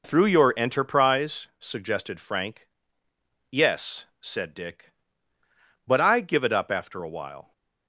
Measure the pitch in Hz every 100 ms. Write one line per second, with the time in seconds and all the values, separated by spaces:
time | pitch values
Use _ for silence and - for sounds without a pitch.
0 | - 151 208 170 131 117 120 139 131 147
1 | 135 131 151 - - _ - 117 95 101
2 | - 90 - 98 98 - _ _ _ _
3 | _ _ _ _ _ 131 151 78 - -
4 | - _ - 110 85 78 85 - _ _
5 | _ _ _ _ _ _ _ _ - 131
6 | 180 240 180 151 123 104 92 95 - 95
7 | 82 82 71 69 - _ _ _